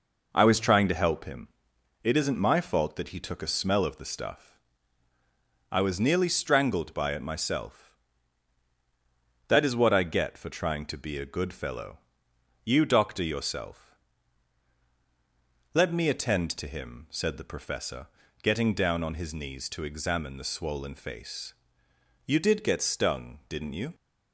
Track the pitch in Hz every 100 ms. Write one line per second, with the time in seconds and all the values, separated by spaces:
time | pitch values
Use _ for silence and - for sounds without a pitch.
0 | _ _ _ - 110 107 - 104 98 85
1 | 87 78 - 64 - _ _ _ _ _
2 | 110 139 139 131 101 160 - 87 78 -
3 | 82 92 - 87 78 - 92 101 82 -
4 | - - 52 - - _ _ _ _ _
5 | _ _ _ _ _ _ _ 92 98 90
6 | 120 175 180 - - 139 135 95 73 -
7 | 73 73 73 78 - 78 53 - - _
8 | _ _ _ _ _ _ _ _ _ _
9 | _ _ _ _ _ 131 143 120 113 101
10 | 87 92 78 - 85 - 85 76 73 73
11 | 76 71 69 90 92 - 69 62 50 53
12 | _ _ _ _ _ _ - 135 151 117
13 | 104 - 82 71 - 69 50 - _ _
14 | _ _ _ _ _ _ _ _ _ _
15 | _ _ _ _ _ _ _ 151 180 170
16 | 160 - - 95 80 - 73 78 62 60
17 | - - 82 67 65 73 - 67 - 64
18 | - _ _ _ 107 107 113 98 90 85
19 | 80 80 82 78 71 67 - - 76 76
20 | 87 85 73 67 - - 80 71 69 69
21 | - 55 - - - _ _ _ _ _
22 | _ _ - 147 190 214 117 87 - -
23 | 95 69 60 60 _ 78 76 73 139 -
24 | _ _ _